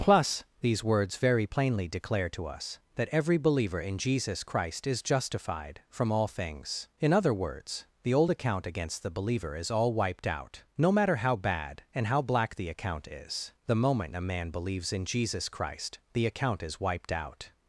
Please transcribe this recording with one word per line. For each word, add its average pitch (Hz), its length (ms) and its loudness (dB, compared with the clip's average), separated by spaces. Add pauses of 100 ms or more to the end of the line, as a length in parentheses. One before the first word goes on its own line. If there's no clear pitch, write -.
"Plus - 440 6 (160)
These 117 220 2
words 107 340 4
very 123 280 4
plainly 120 420 0
declare 92 420 0
to 85 180 -6
us - 320 -10 (160)
that 120 160 0
every 160 260 2
believer 131 420 4
in 95 200 -4
Jesus 123 440 0
Christ - 440 -2
is 131 160 -2
justified 82 840 -2
"from 113 220 0
all 107 160 2
things." 78 600 -8 (120)
In 156 140 4
other 180 220 4
words, 80 500 -6 (160)
the 123 120 0
old 165 180 4
account 110 360 0
against 85 360 -6
the 101 80 -4
believer 95 480 -2
is 85 120 -6
all 117 220 2
wiped 98 340 -2
out. 78 380 -6 (140)
No 160 120 6
matter 196 260 4
how 123 200 2
bad 85 480 -4 (100)
and 113 140 -2
how 139 140 2
black 120 340 0
the 87 140 -4
account 80 380 -4
is, - 440 -10 (140)
the 117 100 4
moment 113 400 2
a 90 60 -2
man 90 300 -2
believes 87 420 -2
in 95 100 -2
Jesus 107 460 -2
Christ, - 500 -6 (140)
the 117 120 2
account 110 380 -2
is 78 160 -8
wiped 90 320 -2
out. 80 380 -6 (200)